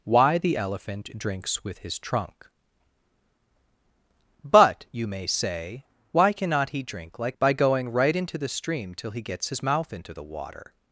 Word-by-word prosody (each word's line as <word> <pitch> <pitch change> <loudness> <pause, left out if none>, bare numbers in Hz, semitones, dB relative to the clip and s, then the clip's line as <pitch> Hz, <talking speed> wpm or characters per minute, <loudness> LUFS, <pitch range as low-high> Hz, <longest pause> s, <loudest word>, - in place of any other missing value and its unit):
Why 130 +9 +5
the 170 -1 0
Elephant 100 +2 -7
Drinks 100 -4 -4
with - - -9
His - - -7
Trunk - - -6 1.9
But, 200 +8 +7
you 115 -2 -5
may 95 -3 -8
say, 85 +14 -3 0.3
why 185 +5 +5
cannot 155 -9 -1
he 140 -2 -4
drink 85 -9 -12
like 120 +2 -4
by 135 0 +5
going 135 -2 +2
right 130 +6 +2
into 180 -2 -4
the 140 -2 -4
stream 120 - -5
till 110 +4 -9
he 120 +2 -8
gets 90 -5 -5
his 135 -2 -6
mouth 145 +4 -1
into 85 - -12
the - - -12
water? 75 +1 -13
125 Hz, 165 wpm, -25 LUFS, 100-145 Hz, 1.9 s, But